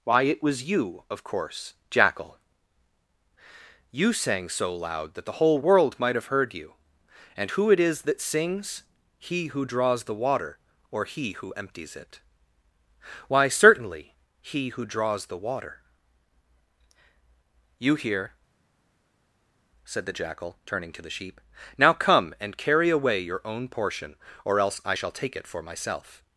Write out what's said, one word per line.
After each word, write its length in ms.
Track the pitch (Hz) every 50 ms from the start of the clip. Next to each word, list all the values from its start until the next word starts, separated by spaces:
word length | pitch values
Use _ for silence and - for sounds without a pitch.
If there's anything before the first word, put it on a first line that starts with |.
| _
'Why, 200 | 120 120 123 135
it 180 | 139 147 -
was 220 | 151 147 139 123 127
you, 400 | 156 202 185 117 90 85 90 _ _
of 140 | 104 - _
course, 520 | - - 95 80 73 - - - - - _ _ _
jackal! 480 | - 123 104 92 - - 80 - - _ _ _ _ _ _ _ _ _ _ _ _ _ _ _ _ _ _ _ _ _ - - - - - - - _ _ _
You 220 | - 131 180 240 220
sang 360 | - - 139 104 92 90 85
so 260 | - - 104 90 87
loud 380 | 87 85 82 82 80 78 78 _
that 120 | - -
the 80 | - -
whole 260 | - 160 160 156
world 420 | 139 127 170 196 190 160 127 - -
might 160 | 123 123 120
have 120 | 117 -
heard 260 | - 135 135 135 117 98
you!' 220 | 87 76 78 - _ _ _ _ _ _ _ - - - - _
'And 160 | - 101 95
who 220 | - 190 208 220
it 100 | 202 175
is 220 | 170 170 160 -
that 180 | - 151 139 -
sings 600 | - - - 156 165 175 185 202 202 - - - - _ _ _ _ _ _ _
he 280 | - - 175 175 170
who 180 | 147 139 143 135
draws 400 | 117 117 123 127 127 123 117 -
the 100 | - 107
water, 440 | 104 120 135 139 - 82 73 - _ _ _ _ _ _ _
or 140 | - 107 104
he 280 | - - 160 139 104
who 200 | 90 - - 95
empties 440 | - - 98 95 _ 90 80 78 -
it?' 240 | 73 76 _ - - _ _ _ _ _ _ _ _ _ _ _ _ _ _ _ _ - - - - - _
'Why, 200 | 135 135 139 131
certainly 680 | - - - 214 214 - 117 98 85 78 - - _ _ _ _ _ _
he 260 | _ - - 143 131 123
who 160 | - - 117
draws 420 | 107 - 110 107 110 107 98 -
the 100 | - 95
water!' 460 | 87 98 113 135 117 - - - - _ _ _ _ _ _ _ _ _ _ _ _ _ _ _ _ _ _ _ _ _ _ _ _ _ _ _ _ _ _ _ _ _ _ _ _ _ _ _ _
'You 160 | 117 135 151
hear?' 400 | 147 - 113 104 95 95 - _ _ _ _ _ _ _ _ _ _ _ _ _ _ _ _ _ _ _ _ _ _ _ _ _ _ _ _ _ _ _
said 220 | - - 110 90
the 80 | 95 -
jackal, 460 | - 85 80 80 - 87 87 - _ _
turning 260 | - 101 92 85 85 80
to 80 | 85
the 100 | 82 78
sheep. 300 | - - 92 92 - - _ _ _ - - - -
'Now 160 | - 139 160 160
come 420 | - - 202 180 135 92 78 - _
and 180 | 101 104 101
carry 320 | - - 147 147 160 170 170
away 300 | 165 151 135 127 107 95
your 220 | 90 85 90 92 -
own 220 | 110 110 117 127
portion, 480 | 127 - 120 104 92 - - - 73 71 _ - - - - -
or 160 | 101 101 101
else 220 | 101 101 - - -
I 100 | 101 95
shall 180 | - - 90 -
take 240 | - - 131 -
it 100 | - -
for 160 | - - 87 80
myself. 600 | 82 85 - - 113 92 76 - - - - _ _ _